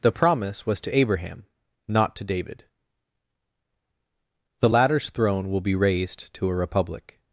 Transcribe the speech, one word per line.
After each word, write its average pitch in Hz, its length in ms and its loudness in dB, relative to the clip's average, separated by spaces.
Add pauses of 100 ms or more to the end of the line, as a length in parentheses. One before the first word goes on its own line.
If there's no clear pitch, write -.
"The 117 100 4
promise 117 540 0
was 107 160 -2
to - 140 -6
Abraham, 95 500 0 (420)
not 107 300 2
to - 60 -12
David. 95 420 -6 (1900)
The 117 100 2
latter's 131 420 2
throne 98 400 0
will 95 120 -2
be 95 140 0
raised 92 600 0
to 95 120 -4
a 92 80 -2
republic." 87 680 -4 (120)